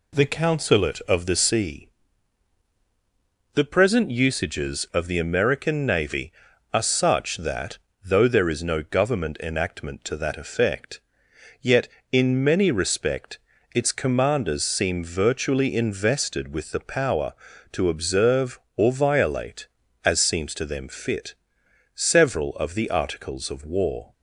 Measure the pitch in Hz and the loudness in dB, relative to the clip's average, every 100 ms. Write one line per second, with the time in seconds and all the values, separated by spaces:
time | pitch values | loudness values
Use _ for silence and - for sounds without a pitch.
0 | _ 139 139 - 165 160 - 113 85 - | _ 0 0 2 0 0 4 4 4 -2
1 | - 90 90 - - 113 92 71 - _ | 0 0 2 0 2 2 -2 -6 -18 _
2 | _ _ _ _ _ _ _ _ _ _ | _ _ _ _ _ _ _ _ _ _
3 | _ _ _ _ _ - 143 180 190 240 | _ _ _ _ _ -2 0 4 4 4
4 | 196 120 131 - 82 - 69 69 - 87 | 0 2 0 0 -4 -4 -4 -6 -2 -2
5 | 87 87 82 90 110 139 - 151 135 87 | 0 -2 0 2 2 0 -2 -2 0 0
6 | 73 71 67 _ _ _ _ 113 - - | 0 -4 -8 _ _ _ _ -2 0 0
7 | 175 92 - - 78 64 69 - _ _ | 2 2 -2 -6 -4 -4 -8 -12 _ _
8 | 90 95 123 117 87 73 85 80 73 92 | 0 4 6 4 2 0 -2 -4 0 0
9 | 107 107 80 76 80 80 85 - 73 71 | 2 0 -2 -6 -6 -4 -4 -6 -12 -10
10 | - 76 78 78 - - 117 67 - - | -10 -6 -6 -6 -8 0 0 -2 -12 -20
11 | _ _ _ _ - _ 120 120 - _ | _ _ _ _ -20 _ 2 2 2 _
12 | _ 127 127 127 135 170 196 107 82 - | _ 2 4 2 2 4 2 2 -2 -2
13 | 76 67 - - _ _ _ 120 123 - | -4 -4 -8 -20 _ _ _ -2 -2 -2
14 | 131 123 135 147 90 73 - - 95 90 | 0 2 2 0 -2 -2 -4 -2 0 -2
15 | 82 87 104 131 - 135 135 101 117 95 | -4 2 2 2 0 0 0 0 -2 0
16 | 107 139 - - 69 76 - 78 - 135 | 0 0 -4 -6 -6 -8 -6 -8 -6 -4
17 | 135 85 65 - - - _ - 90 80 | -2 -2 -4 -8 -20 -20 _ -2 0 0
18 | 82 92 117 131 127 - _ - 110 131 | -2 2 4 2 -2 -10 _ 2 2 2
19 | 143 143 87 67 58 - - _ _ _ | 0 2 0 -2 -8 -14 -20 _ _ _
20 | 92 85 - 87 71 - 76 73 65 - | 0 2 0 -2 -6 -8 -6 -6 -8 -10
21 | - 110 - - _ _ _ _ _ - | -6 -6 -8 -18 _ _ _ _ _ -6
22 | - 165 151 82 71 - 76 92 113 87 | 4 6 4 2 -4 -4 -4 -2 0 0
23 | 73 - - 67 - 69 78 90 85 62 | -2 -8 -10 -8 -8 -10 -4 -2 -2 -4
24 | - _ | -12 _